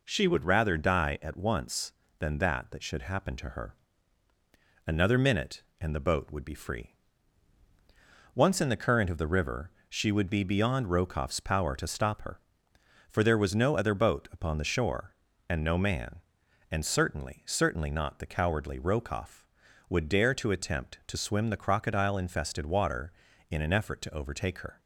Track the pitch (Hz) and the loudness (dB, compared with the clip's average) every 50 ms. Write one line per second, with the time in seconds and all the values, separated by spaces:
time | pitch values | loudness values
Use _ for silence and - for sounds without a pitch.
0 | _ - - - 208 180 123 80 - 87 95 107 117 107 85 78 76 95 92 90 | _ -6 0 2 4 4 4 2 2 4 4 4 4 4 0 2 2 2 2 2
1 | 80 71 73 - - 80 73 - 92 110 110 76 62 - - - - - _ _ | 2 0 -2 -4 -8 -10 -8 -4 -2 0 0 0 -2 -4 -6 -8 -8 -8 _ _
2 | _ _ _ _ - 76 73 73 92 90 71 60 - - - - - - - 76 | _ _ _ _ -2 -2 0 2 0 0 0 -2 -6 -10 -14 -12 -8 -6 -6 -6
3 | - - 95 98 - 76 67 67 - 67 - 65 55 - - _ _ _ _ _ | -6 -4 -6 -6 -4 -6 -8 -8 -10 -10 -8 -8 -10 -10 -12 _ _ _ _ _
4 | _ _ _ _ _ _ _ _ _ _ _ _ _ _ _ _ _ - 80 78 | _ _ _ _ _ _ _ _ _ _ _ _ _ _ _ _ _ -4 2 2
5 | 90 101 123 127 131 139 120 82 65 - - - _ _ _ _ 85 80 76 76 | 4 4 6 4 4 4 4 2 -2 -4 -12 -18 _ _ _ _ -4 -2 -2 0
6 | 69 87 82 71 - - 73 76 71 76 73 - - - 69 57 55 - _ _ | 2 2 2 2 0 -4 -10 -10 -8 -10 -12 -12 -8 -8 -8 -8 -10 -16 _ _
7 | _ _ _ _ _ _ _ _ _ _ _ _ - _ _ _ _ _ _ _ | _ _ _ _ _ _ _ _ _ _ _ _ -20 _ _ _ _ _ _ _
8 | _ _ - - - - _ - 139 190 185 - 175 135 110 - - - 120 117 | _ _ -20 -20 -20 -8 _ 4 4 4 6 2 2 2 0 0 2 4 4 4
9 | 101 85 87 76 80 76 90 95 85 67 58 60 78 - _ _ _ _ - - | 4 2 0 -2 0 2 2 2 2 2 -4 -6 -8 -12 _ _ _ _ -8 -2
10 | - 107 101 104 101 87 107 101 98 90 104 98 107 120 131 135 123 92 87 87 | 0 2 4 4 2 2 2 0 0 2 2 2 2 2 2 0 0 2 2 2
11 | 92 - - 76 65 - - - _ - 98 98 90 73 65 - - 82 - - | 2 0 -2 -4 -4 -4 -6 -8 _ -2 0 0 0 0 -2 -4 -6 -8 -2 0
12 | 107 107 104 - - - 98 - _ _ _ _ _ _ _ _ _ _ _ - | 0 -2 -2 -4 -8 -12 -12 -12 _ _ _ _ _ _ _ _ _ _ _ -20
13 | _ _ - 110 107 113 117 107 104 92 98 107 120 139 151 - 104 107 104 95 | _ _ 0 4 6 6 6 6 4 2 4 2 2 4 2 2 2 2 2 4
14 | 113 104 78 69 - - - - - 82 78 76 76 - - 127 123 92 62 - | 4 2 2 0 -4 -14 -12 -4 -2 -2 0 0 -2 -2 0 0 0 0 -2 -4
15 | - - _ _ _ _ _ _ _ - 87 78 78 80 85 90 95 101 92 67 | -8 -12 _ _ _ _ _ _ _ -4 -2 -2 0 0 2 2 2 0 0 -2
16 | 58 - - 87 _ _ _ _ _ _ _ _ _ _ 82 80 78 - - 147 | -6 -10 -14 -18 _ _ _ _ _ _ _ _ _ _ -4 -4 -2 0 0 0
17 | 160 156 - 78 67 65 - - _ - - - 160 165 - 82 78 71 73 80 | 0 0 -2 -8 -10 -10 -14 -16 _ -6 0 0 0 2 2 0 -2 -2 -2 -2
18 | 78 67 - _ - - - - 90 87 80 76 71 69 69 65 69 90 104 117 | -2 -4 -6 _ -12 -6 -2 0 2 2 2 0 -4 -6 -10 -4 0 0 0 0
19 | - - 67 55 - - - - _ _ _ _ _ - - - _ _ 90 87 | 0 -4 -8 -8 -8 -12 -18 -20 _ _ _ _ _ -20 -20 -20 _ _ -2 0
20 | 78 76 98 98 107 127 131 - - 110 98 90 - - 78 67 62 - - - | 0 2 4 4 4 4 2 0 0 -2 -2 -2 -2 -4 -4 -6 -6 -8 -18 -20
21 | _ - - - - - 104 104 110 113 104 - - - 98 110 - 120 104 101 | _ -10 -8 -8 -4 -2 0 0 0 0 -2 -4 0 0 0 0 0 -2 0 0
22 | 98 101 101 95 90 87 - 90 73 - - - 76 76 87 101 98 78 65 60 | 0 0 0 -2 -2 -2 -2 -4 -4 -4 -6 -6 -4 0 0 0 2 0 -2 -4
23 | 67 82 _ _ _ _ _ _ _ _ 80 76 76 78 92 110 110 - 67 - | -6 -8 _ _ _ _ _ _ _ _ -4 -2 0 2 0 0 0 -2 -8 -8
24 | - - - 78 71 71 73 - - 92 82 - - - - _ _ | -8 -8 -8 -8 -6 -6 -6 -4 -4 -4 -4 -6 -14 -14 -16 _ _